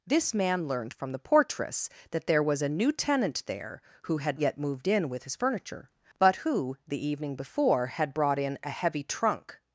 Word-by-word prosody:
This 315 -2 +3
man 185 -5 +1
learned 125 -3 -4
from 135 -1 -8
the 130 - -6
portress 300 - +2 0.2
that 165 - -4
there 155 -2 +5
was 150 -1 +1
a 145 - +1
new 215 - +2
tenant 265 - +1
there, - - -8 0.2
who 160 - -1
had 150 -1 -3
yet 145 -1 0
moved 140 0 -4
in 195 -6 +3
with 125 0 -7
his 135 0 -6
furniture; 250 -5 -3 0.3
but 190 0 +7
who, 175 - -2
the 140 0 -4
evening 145 -2 -3
before, 135 - +2
had 150 +1 -2
brought 145 -2 +2
in 140 0 -2
a 145 - -5
heavy 150 -1 -1
trunk.... - - -2
150 Hz, 195 wpm, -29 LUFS, 140-190 Hz, 0.3 s, but